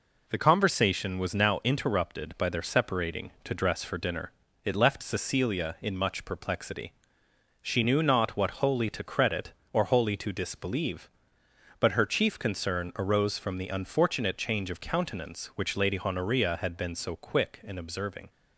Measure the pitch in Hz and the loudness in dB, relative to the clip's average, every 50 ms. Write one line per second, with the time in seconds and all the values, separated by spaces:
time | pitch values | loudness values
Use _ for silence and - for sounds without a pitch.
0 | _ _ _ _ _ _ - 87 - 151 170 202 196 185 - - 120 98 87 - | _ _ _ _ _ _ -6 4 6 6 8 8 6 2 4 4 4 4 4 0
1 | - 98 92 92 92 90 - 101 104 107 101 - - 120 143 139 - 135 104 90 | -2 -4 -2 -2 -2 0 2 4 4 4 4 2 0 0 -2 0 0 2 2 2
2 | 85 - - 80 76 78 - - 95 90 87 85 - - - 131 117 - 98 90 | 0 0 -4 -10 -10 -8 -4 -2 -2 0 0 -2 -6 2 2 2 2 2 -2 -2
3 | 85 82 80 - - - - _ _ - 92 - 95 92 85 - - - 98 85 | -2 -2 -4 -6 -10 -10 -16 _ _ -8 -4 0 2 0 0 0 -4 -8 -8 -4
4 | - 90 85 82 82 - _ _ _ _ _ _ _ 107 92 101 117 139 - - | -4 -4 -4 -4 -8 -8 _ _ _ _ _ _ _ -4 2 4 4 4 4 0
5 | - - - 104 - - - 135 131 117 101 90 82 80 80 - - 107 98 92 | -8 -4 -4 -4 -2 -2 0 0 2 2 0 -2 -2 -4 -6 -6 -6 -6 -2 0
6 | 95 95 - - - - 92 - - - 92 - - - - - 55 - _ _ | 0 0 -2 -4 -8 -8 -8 -6 -4 -4 -4 -4 -6 -10 -10 -10 -10 -12 _ _
7 | _ _ _ _ _ _ _ _ _ _ _ _ _ - - 127 113 120 131 151 | _ _ _ _ _ _ _ _ _ _ _ _ _ -2 0 2 4 4 2 4
8 | 160 151 131 120 113 - - 104 98 90 - - - 139 135 120 117 107 - - | 4 4 4 4 4 2 2 0 0 0 2 0 0 0 2 0 -2 -2 -4 -6
9 | 101 - - - 131 110 82 82 - - - _ _ _ - 117 101 - 131 123 | -10 -4 2 2 2 2 2 -2 -6 -8 -20 _ _ _ 2 2 4 6 4 4
10 | 117 107 101 - - 107 95 92 90 - - _ - 92 104 151 170 117 82 - | 4 2 -2 -2 -4 -6 -4 -4 -6 -6 -6 _ -6 -4 -4 -2 -2 -4 -6 -8
11 | - - _ _ _ _ _ _ _ _ _ _ _ - - _ - 113 95 117 | -12 -20 _ _ _ _ _ _ _ _ _ _ _ -20 -2 _ 2 4 4 4
12 | 107 - - - 208 110 - - - 117 95 - - 101 90 90 87 87 - - | 0 2 2 2 2 0 0 -2 -4 -4 -2 -2 -2 -2 -2 -2 -4 -4 -4 -2
13 | 98 95 104 104 101 104 - - - 104 92 92 95 - 95 98 95 - - 151 | 0 2 4 4 4 2 0 -2 -4 -4 -4 -4 -4 -4 -4 -4 -4 -2 2 2
14 | 170 170 - - 117 95 - - - - 110 107 95 90 90 - - - - 170 | 2 2 2 -2 -2 -2 -2 -2 -2 -2 -2 -2 -2 -4 -6 -8 -4 -2 -2 -2
15 | 180 - - 90 78 - - - - - - - 98 - - 98 98 98 98 92 | -2 -2 -6 -8 -8 -8 -10 -12 -14 -10 -6 -4 -4 -4 0 0 2 2 0 0
16 | - 101 90 92 92 101 127 131 107 87 85 - - 90 85 - 90 87 85 - | -2 -2 -2 -2 -2 0 2 2 2 2 0 -2 -4 -4 -4 -4 -6 -4 -4 -6
17 | - 90 85 - - - - 143 110 - - - - - 95 90 82 82 - 95 | -6 -6 -8 -10 -10 -2 0 0 0 0 -6 -18 -14 -10 -10 -8 -8 -8 -6 -6
18 | 101 101 - - - - _ _ _ _ _ | -6 -6 -6 -10 -16 -16 _ _ _ _ _